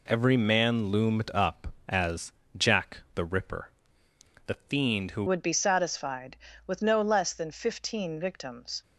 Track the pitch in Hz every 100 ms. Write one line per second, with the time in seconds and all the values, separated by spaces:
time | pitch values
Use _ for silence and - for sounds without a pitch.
0 | - 117 123 127 107 110 117 117 101 104
1 | 110 110 107 98 90 - - - - 95
2 | 87 85 - _ _ 98 - 98 - -
3 | - - 85 92 - - - _ _ _
4 | _ _ _ - - 156 _ 139 131 104
5 | 95 110 104 185 170 160 208 185 170 -
6 | 143 127 127 - - - - 185 214 220
7 | 208 214 175 - 160 - - - - 220
8 | 180 156 185 - 135 120 123 - _